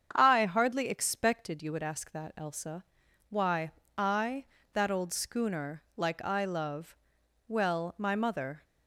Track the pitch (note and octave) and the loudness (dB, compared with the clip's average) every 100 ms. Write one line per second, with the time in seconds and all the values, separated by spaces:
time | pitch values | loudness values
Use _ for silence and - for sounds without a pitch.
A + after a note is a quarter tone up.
0 | _ - C4 B3 G#3 F3+ B3 B3+ B3+ - | _ 6 8 8 4 4 2 2 -2 -2
1 | - - A3+ A#3 - D#3 D#3 D#3 D3+ D#3 | -2 2 2 0 -6 -6 -4 -2 -4 -6
2 | - D#3 D#3 - D3+ - D#3 E3 - _ | -8 -10 -10 -10 -10 -8 -8 -10 -12 _
3 | _ _ _ G#3 F#3 E3+ D#3+ - _ - | _ _ _ 0 2 0 -2 -10 _ -2
4 | G3 G#3 A3+ C4+ - _ _ G#3 G3+ F#3+ | 0 2 0 -4 -10 _ _ -2 0 0
5 | F3+ - - A#3+ A3+ E3+ C#3+ D#3 _ - | -2 -4 -4 -2 -2 -2 -6 -8 _ -2
6 | E3 E3+ - G3+ G3 E3+ D3+ D3 E3 - | -2 -2 -2 -2 0 -2 -2 -6 -10 -20
7 | _ _ _ _ - A3 F#3 E3+ E3+ - | _ _ _ _ -4 0 2 0 -2 -4
8 | G3+ G#3 A3+ E3+ C3 D3+ _ _ | -2 0 0 -2 -6 -8 _ _